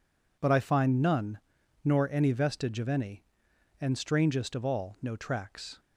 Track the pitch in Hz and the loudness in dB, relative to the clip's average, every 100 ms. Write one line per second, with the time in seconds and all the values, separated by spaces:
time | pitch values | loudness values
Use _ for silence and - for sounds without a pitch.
0 | _ _ _ _ 143 135 - 143 131 127 | _ _ _ _ 2 2 4 2 4 4
1 | 160 147 104 107 _ _ _ _ 147 143 | 2 2 -2 -10 _ _ _ _ 2 2
2 | 139 143 143 120 147 - 127 113 117 143 | 2 2 0 2 -2 -2 -4 -4 -2 -2
3 | 101 104 _ _ _ _ _ _ 139 127 | -4 -10 _ _ _ _ _ _ -4 -4
4 | - 151 156 131 117 127 127 123 92 104 | 0 2 2 0 -4 -4 -4 -4 -6 -8
5 | 127 113 - 120 95 - - - _ | -8 -6 -4 -6 -6 -16 -16 -18 _